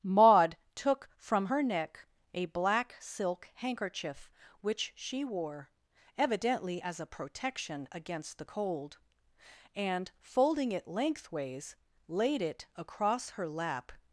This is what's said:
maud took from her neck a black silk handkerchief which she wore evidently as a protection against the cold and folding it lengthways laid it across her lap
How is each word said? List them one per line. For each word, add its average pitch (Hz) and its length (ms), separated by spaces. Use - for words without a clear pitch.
maud 190 540
took 269 420
from 196 300
her 269 180
neck 185 440
a 180 120
black 196 540
silk - 540
handkerchief 208 760
which - 340
she 269 300
wore 156 460
evidently 226 680
as 175 200
a 156 60
protection 147 880
against 165 460
the 151 80
cold 160 540
and 185 460
folding 277 520
it 185 160
lengthways 160 880
laid 226 340
it 160 240
across 214 540
her 180 180
lap 156 460